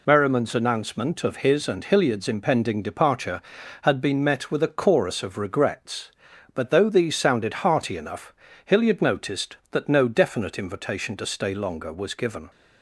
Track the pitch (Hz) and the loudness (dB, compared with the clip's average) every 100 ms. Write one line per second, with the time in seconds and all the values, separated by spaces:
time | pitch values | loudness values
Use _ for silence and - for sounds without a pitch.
0 | - 147 139 127 113 120 120 113 104 - | 6 6 6 0 0 0 0 0 -4 -6
1 | 127 175 117 - 139 147 147 92 - 202 | -4 -2 -4 0 0 2 -2 -6 0 2
2 | 160 104 110 107 139 123 113 107 101 - | 2 -2 -4 -4 0 0 0 -2 -4 0
3 | 160 - - 87 - - - - 151 135 | 0 2 -4 -8 -12 -20 -18 0 0 2
4 | 143 139 143 143 - 147 151 - 208 156 | 0 2 0 0 -2 -2 -2 2 4 4
5 | 90 - - 98 101 131 131 - - - | 2 -4 -8 -6 -4 2 0 0 -12 -14
6 | - _ - - - - 123 156 214 202 | -16 _ -20 -20 -10 -6 2 4 6 4
7 | 170 - 147 120 107 - 185 156 - 90 | 2 0 2 2 -2 0 0 0 -2 -8
8 | 76 90 - _ - - - 208 233 196 | -8 -12 -14 _ -20 -20 2 4 4 2
9 | 147 98 - 95 - - _ 147 - 143 | 0 0 -6 -8 -8 -14 _ -4 2 4
10 | 123 113 185 - 92 - 92 95 - 98 | 4 4 2 0 -6 -6 -10 -8 -8 -6
11 | - 101 95 - 101 98 98 82 80 80 | -6 -8 -8 -4 -4 -4 -6 -6 -10 -8
12 | 98 - 120 98 78 _ _ _ | -8 -4 -6 -6 -14 _ _ _